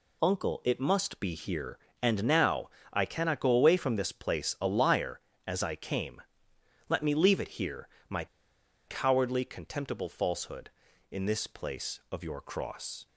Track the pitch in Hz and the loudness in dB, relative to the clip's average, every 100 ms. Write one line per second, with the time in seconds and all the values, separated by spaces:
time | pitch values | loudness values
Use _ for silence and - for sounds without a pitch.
0 | _ _ 170 196 92 78 123 123 139 190 | _ _ 2 4 0 0 0 0 2 0
1 | - - 95 80 - 82 65 58 _ _ | 0 -4 -4 -4 -4 -4 -4 -10 _ _
2 | 123 104 113 160 117 67 - - - 101 | 0 2 2 4 4 0 -6 -18 -6 -2
3 | 98 - 165 143 135 123 147 175 135 110 | -2 0 -2 2 4 6 6 6 2 0
4 | 95 - - 82 - - 95 104 147 131 | -2 -4 -2 -2 -2 -2 0 2 4 2
5 | 67 - _ _ - 92 85 80 - 139 | 0 -10 _ _ -6 -4 -4 -6 -6 -4
6 | 73 60 - _ _ _ _ _ _ 160 | -6 -12 -20 _ _ _ _ _ _ -2
7 | 147 147 190 170 101 - 87 65 - - | 0 4 6 4 0 -4 -4 -4 -14 -20
8 | _ 95 82 _ _ _ _ _ _ - | _ -6 -6 _ _ _ _ _ _ -2
9 | 135 131 127 123 131 - 82 147 139 107 | 2 4 2 0 -4 -8 -8 -6 -4 -4
10 | 87 - 92 87 - 67 - _ _ _ | -6 -2 -2 0 -6 -10 -12 _ _ _
11 | _ 95 95 107 - - 73 65 - - | _ -4 -2 -2 -6 -8 -8 -6 -8 -10
12 | _ 82 82 71 - - 64 - - - | _ -8 -6 -8 -6 -6 -6 -8 -12 -14
13 | - | -16